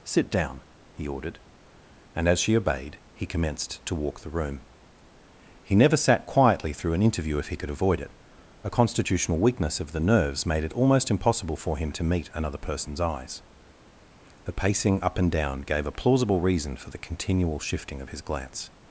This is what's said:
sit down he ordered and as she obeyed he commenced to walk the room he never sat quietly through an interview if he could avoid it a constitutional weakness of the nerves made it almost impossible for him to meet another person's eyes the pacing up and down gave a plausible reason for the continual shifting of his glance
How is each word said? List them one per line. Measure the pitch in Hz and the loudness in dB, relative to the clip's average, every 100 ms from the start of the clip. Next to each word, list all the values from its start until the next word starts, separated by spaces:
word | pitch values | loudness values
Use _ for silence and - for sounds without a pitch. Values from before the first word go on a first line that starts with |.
sit | - 175 - | 0 0 2
down | 101 71 65 - - - | -2 -2 -6 -18 -20 -18
he | - 73 | -8 -6
ordered | 67 78 - - - - - - - - | -6 -8 -12 -20 -20 -20 -20 -20 -20 -10
and | - 85 | 0 2
as | 87 | 4
she | - 113 | 2 2
obeyed | 90 67 71 - - | 2 -2 -6 -16 -20
he | - 90 | -10 -4
commenced | 82 80 71 - - | 0 0 -2 -10 -10
to | - | -6
walk | 82 73 - | -4 -4 -6
the | - | -6
room | 80 73 69 - - - - - - - - - - | -4 -4 -6 -14 -20 -20 -20 -20 -20 -20 -20 -20 -20
he | - | 2
never | 101 139 147 | 6 6 6
sat | - 120 - | 4 4 4
quietly | - 127 95 80 | 4 6 4 -2
through | 71 85 | -4 -2
an | 82 | 4
interview | 110 104 78 73 | 2 2 -2 -2
if | - | -4
he | 76 | -8
could | 73 | -6
avoid | 71 95 85 | -2 0 0
it | 71 - - - - - | -2 -14 -20 -20 -20 -10
a | 101 | -4
constitutional | - 117 - - 90 - 82 | 2 2 2 0 0 2 2
weakness | 113 - 76 - | 2 2 -4 -4
of | 78 | -6
the | 78 | 0
nerves | 85 113 71 69 - | 4 4 2 -2 -2
made | 78 | -2
it | 78 | -2
almost | - 131 135 - | 0 4 4 2
impossible | 98 120 113 85 76 | 2 2 0 -4 -4
for | - 71 | -4 -2
him | 76 | -4
to | - | -2
meet | 82 87 71 | 0 0 -2
another | 82 78 71 | -6 -6 -6
person's | - 71 - 73 | -6 -6 -6 -4
eyes | 85 71 64 - - - - - - - - - - - | -4 -4 -10 -16 -18 -20 -20 -20 -20 -20 -20 -20 -20 -12
the | - | -8
pacing | - 95 104 107 95 | -2 0 2 2 2
up | 92 - | 0 2
and | 87 | 2
down | 80 71 67 | 2 -2 -4
gave | 69 76 | -2 -2
a | 71 | -2
plausible | - 123 131 110 95 | 0 2 2 2 2
reason | 90 90 76 65 | 2 0 -2 -10
for | - | -12
the | - | -14
continual | - 82 - 92 87 73 | -10 -8 0 2 0 -2
shifting | - 85 - 69 | -4 -6 -6 -12
of | 67 | -10
his | 71 | -12
glance | - 73 65 - - - - | -6 -6 -6 -12 -14 -18 -20